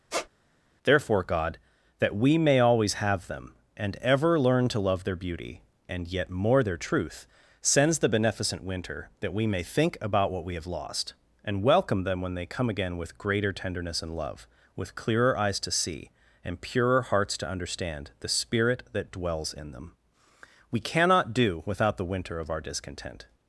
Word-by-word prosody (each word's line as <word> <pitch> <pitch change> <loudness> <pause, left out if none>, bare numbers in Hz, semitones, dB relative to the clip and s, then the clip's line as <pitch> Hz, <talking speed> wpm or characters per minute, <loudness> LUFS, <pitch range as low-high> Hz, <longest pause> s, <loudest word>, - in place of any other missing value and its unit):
Therefore - - +5
God, - - -2 0.4
that - - +1
we 135 +9 +5
may 145 -5 +6
always 115 -5 +5
have 100 -2 -1
them, 65 -9 -11 0.2
and 100 -2 -5
ever 150 +6 +4
learn 125 -1 +4
to 115 -4 -1
love 95 -2 0
their 95 -1 -3
beauty, 85 -9 -9 0.3
and 90 -2 -7
yet 90 0 -4
more 110 +9 +3
their 95 -7 -3
truth, - - -3 0.3
sends 150 +3 +5
the - - +3
beneficent 110 -4 0
winter 90 -1 -8
that - - -5
we 110 +2 0
may 95 -5 -1
think 150 - 0
about 100 -3 +1
what 90 -2 -6
we 90 -1 -7
have 85 -1 -9
lost, 90 -1 -5 0.3
and 100 -2 -3
welcome 105 - +4
them 90 -1 -2
when 90 0 -5
they 90 -1 -6
come 125 +6 -2
again 95 -4 -3
with 85 -1 -10
greater 100 0 0
tenderness 90 -3 -5
and 80 0 -9
love, 65 -5 -8 0.3
with - - -9
clearer 120 +3 +2
eyes 100 -2 0
to - - -4
see, - - -1 0.3
and 90 0 -9
purer 125 +1 +3
hearts 100 -4 0
to - - -7
understand, 90 -5 -6
the - - -9
spirit 120 +1 +2
that 100 - -5
dwells 85 -4 -4
in 75 +1 -14
them. 65 - -17 0.7
We 115 - -2
cannot 170 - +4
do 100 -11 +2
without 105 +1 0
the 95 - -4
'winter 90 -2 -6
of 80 - -8
our - - -4
discontent. - - -9
100 Hz, 180 wpm, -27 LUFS, 90-120 Hz, 0.7 s, may